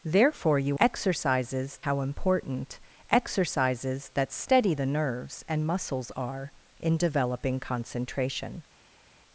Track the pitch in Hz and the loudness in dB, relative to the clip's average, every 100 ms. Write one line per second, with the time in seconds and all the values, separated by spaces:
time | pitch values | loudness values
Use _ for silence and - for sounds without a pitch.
0 | 160 180 269 - 165 143 139 139 247 - | 2 4 4 4 2 2 2 2 2 2
1 | 190 165 143 131 120 135 139 - 147 143 | -2 0 0 0 0 -4 -6 -6 -2 -2
2 | 135 143 185 185 - 127 - - - - | -2 0 0 0 -2 -6 -8 -14 -20 -20
3 | - 247 - - 175 - 131 123 131 131 | 0 0 2 -2 0 0 0 0 -4 -6
4 | - - 135 - - 262 214 143 135 147 | -4 -2 -2 -4 4 4 6 2 2 2
5 | 147 123 139 - - 156 156 180 - 131 | 0 -2 -8 -14 -4 -2 0 -2 -2 -4
6 | 123 - 123 135 139 - _ - 165 160 | -4 -6 -6 -6 -10 -14 _ -4 0 2
7 | 170 143 123 123 135 131 - 123 117 123 | 2 2 0 0 -2 -2 -2 -4 -4 -4
8 | 123 - 131 - 107 - - _ _ _ | -4 -2 -2 -4 -8 -10 -14 _ _ _
9 | _ _ _ | _ _ _